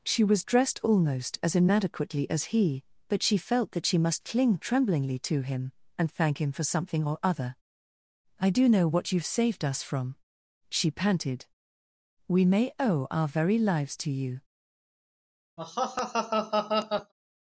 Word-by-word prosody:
She 225 - +2
was 205 -3 +3
dressed 250 +5 +2
almost 155 - +1
as 170 +1 +1
inadequately 180 -6 +1
as 160 -2 0
he, 175 -13 0 0.2
but 205 - -1
she 210 - +4
felt 240 +3 -1
that 175 - -5
she 180 - +3
must 165 -1 +1
cling 235 -4 +2
tremblingly 165 - 0
to 145 +2 -2
him 130 0 -5 0.3
and 165 -3 0
thank 155 -3 -1
him 145 -2 -1
for 150 +4 -5
something 160 0 0
or 150 +2 -3
other. 135 -9 -2 0.8
"I 190 - +3
do 255 +7 +4
know 200 -8 +5
what 175 +4 0
you've 180 -4 0
saved 235 -7 0
us 135 -3 -1
from," 130 -2 -5 0.5
she 165 - +1
panted. 155 -8 -1 0.8
"We 185 0 +4
may 210 +9 +3
owe 175 - +1
our 160 -1 0
very 160 +9 +1
lives 170 -11 0
to 155 - -4
you!" 135 -1 -5
170 Hz, 150 wpm, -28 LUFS, 145-205 Hz, 0.8 s, know